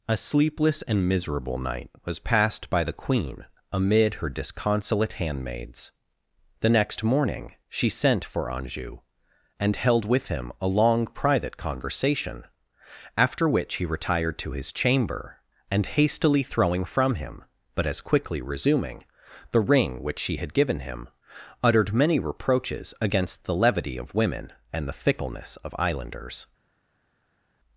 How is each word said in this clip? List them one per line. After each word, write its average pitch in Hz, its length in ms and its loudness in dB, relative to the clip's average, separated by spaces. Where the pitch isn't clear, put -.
A 110 100 2
sleepless 151 640 2
and 98 260 0
miserable 71 500 0
night 64 320 -4
was 87 140 -4
passed 110 500 0
by 87 140 2
the 73 100 -2
queen 82 520 -4
amid 104 440 2
her 78 140 -4
disconsolate 104 840 0
handmaids: 64 800 -6
the 113 80 2
next 110 340 2
morning 110 500 0
she - 180 -2
sent 113 380 2
for 67 240 -4
Anjou, 64 520 -8
and 104 160 2
held 117 300 2
with 120 220 2
him 64 320 -4
a 95 80 -2
long 113 380 4
private 131 500 -2
conversation; 69 880 -2
after 131 320 2
which 107 280 2
he 92 100 -2
retired 82 540 -2
to 73 140 -6
his 69 180 -2
chamber, 123 680 -2
and 101 160 2
hastily 147 560 2
throwing 92 420 0
from 131 320 0
him, 58 280 -8
but 80 100 0
as 73 160 0
quickly 87 400 0
resuming, 69 640 0
the 117 100 4
ring 95 400 2
which 73 180 -2
she - 180 0
had 78 180 -6
given 139 240 2
him, 62 300 -8
uttered 110 300 4
many 147 240 4
reproaches - 840 -2
against 98 440 0
the 87 100 0
levity 90 420 0
of 60 180 -10
women 80 360 0
and 76 160 -2
the 67 40 -6
fickleness - 640 -4
of - 200 -10
islanders. 60 680 -4